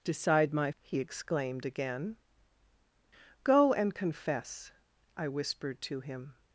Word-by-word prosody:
"Decide 155 -2 +3
my!" 150 -2 +1
he - - -5
exclaimed 130 -1 -3
again. 135 - -4 1.3
"Go 280 -1 +8
and 205 -2 +1
confess," 170 -5 -4 0.5
I 155 - -3
whispered 140 -1 -4
to 140 -2 -5
him. 130 0 -11
145 Hz, 110 wpm, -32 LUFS, 135-170 Hz, 1.3 s, Go